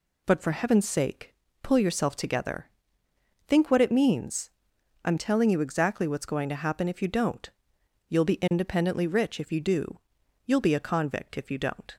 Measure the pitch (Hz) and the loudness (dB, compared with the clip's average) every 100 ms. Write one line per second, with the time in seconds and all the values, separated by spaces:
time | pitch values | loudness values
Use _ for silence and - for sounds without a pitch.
0 | _ _ - 185 - 156 240 220 - - | _ _ -2 0 0 -4 2 2 2 -2
1 | 139 - - _ _ _ - 262 190 - | -2 -6 -20 _ _ _ 0 2 2 0
2 | 147 - - 123 - - - _ _ _ | -4 -4 -4 -4 -4 -10 -12 _ _ _
3 | _ _ _ _ _ 294 302 254 247 247 | _ _ _ _ _ 2 4 4 4 4
4 | 277 139 - - - _ _ _ _ _ | 4 2 -2 -10 -10 _ _ _ _ _
5 | - 165 - 214 233 175 139 - 175 - | -4 -2 0 2 4 2 0 0 0 0
6 | 165 143 - 151 143 143 156 156 175 180 | -4 -4 -4 -4 -4 -4 -4 -2 -4 -2
7 | 190 226 220 - - _ _ _ _ _ | -2 0 -2 -4 -16 _ _ _ _ _
8 | _ 165 160 196 180 175 185 180 175 175 | _ 2 2 2 2 0 0 0 0 0
9 | 175 202 220 - 151 160 156 175 - - | 0 0 -2 -6 -6 -4 0 -2 -2 -12
10 | _ _ _ _ - 269 180 147 - 170 | _ _ _ _ 0 2 2 0 0 -2
11 | 147 - - - - 135 139 - - | -2 -6 -8 -12 -8 -4 -4 -6 -18